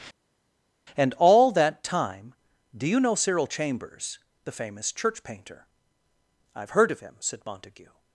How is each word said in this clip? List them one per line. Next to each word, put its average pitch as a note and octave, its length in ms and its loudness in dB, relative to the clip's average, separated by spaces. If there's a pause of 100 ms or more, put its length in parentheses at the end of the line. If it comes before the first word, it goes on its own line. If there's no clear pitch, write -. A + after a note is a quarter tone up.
(960)
And C3+ 220 2
all A3 340 8
that D#3 320 0
time, A2 520 -6 (420)
do B2 100 -4
you A3 120 2
know A#3+ 160 2
Cyril F3 320 0
Chambers, - 720 -8 (260)
the - 60 -8
famous G#2+ 400 -8
church - 320 -4
painter?" G2 440 -16 (880)
"I've - 160 -12
heard G#3+ 220 2
of - 80 -8
him," D#2+ 200 -18
said - 260 -8
Montague. G2 460 -14 (220)